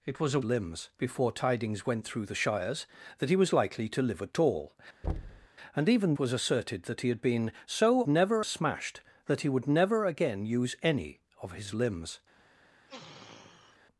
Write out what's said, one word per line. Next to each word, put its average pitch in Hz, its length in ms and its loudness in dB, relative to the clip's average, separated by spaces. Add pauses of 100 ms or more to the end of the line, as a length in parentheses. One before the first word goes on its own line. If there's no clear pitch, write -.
It - 160 -6
was 147 140 2
a 147 100 4
limbs 104 560 -2
before 123 320 0
tidings 113 560 -2
went 113 180 -2
through 107 220 -6
the 101 80 -8
Shires 107 500 -2 (320)
that 135 140 0
he 185 40 6
was 190 160 4
likely 113 380 2
to 135 140 -2
live 110 180 -2
at - 160 -6
all, 98 360 2 (1040)
and 147 100 2
even 202 320 4
was 127 140 0
asserted 117 520 -2
that - 180 -6
he 123 80 2
had 113 100 -2
been 117 320 0 (140)
so 240 400 4
never 202 380 4
smashed - 580 -4 (240)
that 143 160 0
he 147 80 0
would 131 180 0
never 190 380 4
again 131 400 -2
use 120 360 0
any 98 380 -2 (220)
of 95 100 -12
his 101 220 -10
limbs. 107 460 -4 (1800)